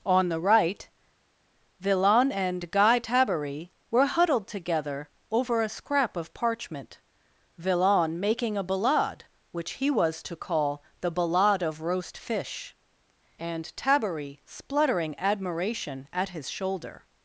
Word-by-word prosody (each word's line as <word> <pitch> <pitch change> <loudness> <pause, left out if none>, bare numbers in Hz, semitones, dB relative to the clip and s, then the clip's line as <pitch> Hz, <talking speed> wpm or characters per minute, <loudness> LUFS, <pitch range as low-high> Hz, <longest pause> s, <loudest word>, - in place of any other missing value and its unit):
On 185 -1 +4
the 165 -1 -1
right, 195 0 +3 0.9
Villon 200 +7 +4
and 180 -4 -3
Guy 215 +4 +6
Tabary 180 - 0 0.2
were 255 +4 +5
huddled 285 - +2
together 150 -7 -4 0.2
over 235 0 +1
a 220 - 0
scrap 270 -2 -1
of 165 -1 -6
parchment; 230 - -4 0.6
Villon 180 -2 +2
making 215 +2 0
a 200 - 0
ballade 190 +10 0 0.3
which 170 -1 -5
he 275 +2 0
was 160 - +1
to 170 - -8
call 145 -4 -1 0.2
the 175 - 0
"Ballade 180 +3 +3
of 155 -1 -3
Roast 180 +2 -3
Fish," - - -5 0.6
and 165 -1 -6
Tabary 170 - 0
spluttering 255 - 0
admiration 180 - -2
at 185 +1 -2
his 160 -6 -8
shoulder. 190 -2 -5
185 Hz, 125 wpm, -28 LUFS, 165-225 Hz, 0.9 s, Guy